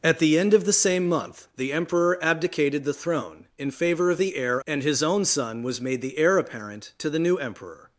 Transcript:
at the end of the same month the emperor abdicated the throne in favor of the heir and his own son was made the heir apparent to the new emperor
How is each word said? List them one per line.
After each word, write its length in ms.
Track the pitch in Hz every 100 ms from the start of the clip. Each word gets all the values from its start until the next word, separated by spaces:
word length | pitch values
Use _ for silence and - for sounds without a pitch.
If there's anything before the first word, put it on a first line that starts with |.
at 140 | 165 160
the 220 | 160 156
end 160 | 202
of 100 | 208
the 80 | 180
same 340 | - 190 180 175
month 400 | 160 - - - -
the 140 | 131
emperor 460 | 151 170 175 175 180
abdicated 640 | 160 160 175 - 143 147
the 80 | 139
throne 520 | 139 170 160 92 78 - -
in 100 | 139
favor 400 | - 170 170 180
of 80 | 170
the 220 | 190 156
heir 220 | 123 127 156
and 160 | 147
his 200 | 143 143
own 240 | 156 202 190
son 340 | 147 117 113
was 180 | 120 120
made 220 | 127 127
the 160 | 131 135
heir 220 | 165 190
apparent 540 | 127 117 104 104 - _
to 120 | 151
the 80 | 156
new 180 | 170 180
emperor 540 | 131 95 87 80 -